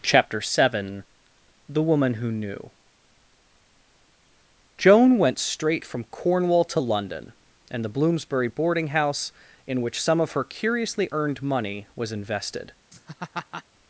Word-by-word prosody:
CHAPTER -, -, +4 dB
seven 100 Hz, -6 st, +1 dB, 0.7 s
The 155 Hz, +2 st, 0 dB
Woman 145 Hz, -6 st, +2 dB
Who 115 Hz, +1 st, -5 dB
Knew 105 Hz, -3 st, -8 dB, 2.1 s
Joan 235 Hz, +5 st, +8 dB
went 130 Hz, -9 st, +3 dB
straight 155 Hz, +1 st, -1 dB
from 120 Hz, -2 st, -8 dB
Cornwall 175 Hz, +6 st, +2 dB
to 160 Hz, -, -2 dB
London 105 Hz, -, -4 dB, 0.4 s
and 120 Hz, -2 st, -5 dB
the -, -, -5 dB
Bloomsbury 140 Hz, -1 st, 0 dB
boarding 160 Hz, +6 st, -1 dB
house 145 Hz, -1 st, 0 dB, 0.4 s
in 130 Hz, -2 st, -2 dB
which 120 Hz, -, -3 dB
some 165 Hz, 0 st, +3 dB
of 160 Hz, -, -2 dB
her 140 Hz, -, -1 dB
curiously 225 Hz, -, -2 dB
earned 150 Hz, -3 st, -3 dB
money 105 Hz, -7 st, -3 dB
was 115 Hz, -2 st, -5 dB
invested. 100 Hz, -1 st, -6 dB
140 Hz, 120 wpm, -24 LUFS, 115-165 Hz, 2.1 s, Joan